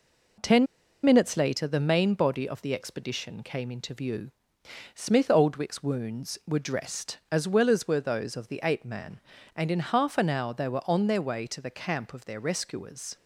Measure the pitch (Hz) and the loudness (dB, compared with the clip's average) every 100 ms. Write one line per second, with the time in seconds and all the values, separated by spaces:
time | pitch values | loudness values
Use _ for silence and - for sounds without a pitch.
0 | _ _ _ _ - 233 262 _ _ _ | _ _ _ _ 4 6 6 _ _ _
1 | 277 247 - 170 139 135 151 147 147 165 | 8 8 6 0 0 0 -2 0 4 4
2 | 190 196 147 131 131 139 143 131 - - | 4 4 2 2 -6 -6 -4 -4 -6 -10
3 | 127 117 - 110 - 135 123 123 - 123 | -8 -8 -8 -12 -8 -8 -6 -10 -12 -6
4 | 131 110 135 _ _ _ - - - - | -4 -4 -8 _ _ _ -20 -20 -20 -14
5 | - 233 269 165 151 143 147 - 143 131 | 2 4 6 6 6 2 -8 -4 -4 -2
6 | 113 113 - - - 151 139 131 - - | -4 -6 -8 -12 -2 -2 0 -4 -4 -10
7 | - - _ 156 165 208 240 214 - 151 | -10 -14 _ -2 2 2 4 2 2 -2
8 | 135 113 120 123 110 139 165 151 120 104 | 0 -4 -4 -8 -8 -4 -2 -2 -4 -10
9 | - - _ - - - 160 175 156 240 | -10 -16 _ -20 -14 -6 -2 -2 2 2
10 | 285 - 175 135 120 120 135 127 - 156 | 2 2 2 0 -2 -4 -2 -2 0 2
11 | 208 214 135 117 113 - 131 - - 151 | 2 0 -2 -4 -6 -8 -10 -8 -4 -4
12 | 113 127 - 110 135 180 - 113 98 139 | -6 -14 -10 -6 -4 -4 -6 -10 -10 -12
13 | - - | -14 -14